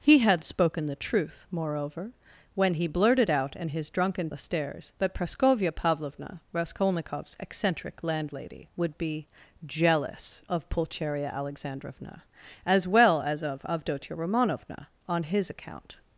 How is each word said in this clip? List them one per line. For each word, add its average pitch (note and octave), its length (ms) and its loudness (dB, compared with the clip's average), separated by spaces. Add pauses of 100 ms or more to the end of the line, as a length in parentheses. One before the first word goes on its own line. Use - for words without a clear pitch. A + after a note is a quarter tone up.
He D4+ 140 10
had A3 260 4
spoken D#3+ 440 0
the C#3+ 80 -4
truth, - 560 -2
moreover, D#3 600 -4 (440)
when F#3+ 180 4
he E3 140 0
blurted G#3 420 4
out C#3 260 0
in E3 140 -4
his D3+ 220 -4
drunken F3+ 400 0
the D3+ 80 -8
stairs - 640 -6
that F#3+ 140 0
Praskovya G#3 600 2
Pavlovna, D3+ 680 -2 (140)
Raskolnikov's E3+ 880 -2
eccentric - 640 -4
landlady, D3+ 720 -4
would E3 200 -2
be D#3 300 -4 (400)
jealous D#3 840 0
of E3+ 220 -2
Pulcheria D3 640 -2
Alexandrovna C#3+ 920 -10 (400)
as F3+ 220 4
well F#3 340 6
as D3+ 220 -2
of C#3 220 -4
Avdotya D#3+ 500 -4
Romanovna F#3 720 -2 (220)
on E3+ 160 0
his F#3 260 0
account. - 460 -14 (200)